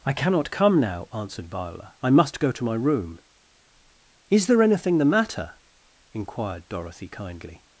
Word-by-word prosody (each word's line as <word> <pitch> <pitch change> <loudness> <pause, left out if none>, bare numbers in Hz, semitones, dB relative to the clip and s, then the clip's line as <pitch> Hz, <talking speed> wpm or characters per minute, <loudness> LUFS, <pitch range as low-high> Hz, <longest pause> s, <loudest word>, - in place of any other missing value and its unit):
"I 135 - -1
cannot 170 0 0
come 200 -4 +4
now," 90 -10 -3
answered 105 -6 -10
Viola. 90 -1 -11
"I 130 - -1
must 145 +2 +5
go 145 -5 +1
to 125 - -9
my 115 -1 -2
room!" 115 - -2 1.1
"Is 205 -1 +4
there 235 -2 +6
anything 185 -5 +2
the 145 - +2
matter?" 220 +10 0 0.5
inquired 100 -5 -8
Dorothy, 85 +2 -11
kindly. 90 -5 -14
125 Hz, 155 wpm, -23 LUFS, -, 1.1 s, there